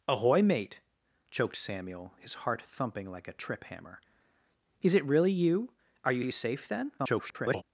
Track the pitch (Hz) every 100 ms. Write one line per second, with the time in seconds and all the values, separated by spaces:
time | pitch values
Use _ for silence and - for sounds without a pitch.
0 | - 123 117 160 208 139 95 - _ _
1 | _ _ _ - 117 - - 95 92 90
2 | 90 _ - - - 113 - - 127 104
3 | 95 90 - - - 110 - 87 82 92
4 | _ _ _ _ _ _ _ _ 185 185
5 | 143 147 185 190 170 180 247 _ _ _
6 | 131 127 127 - 117 139 - 214 277 _
7 | 131 110 - - 117 113 -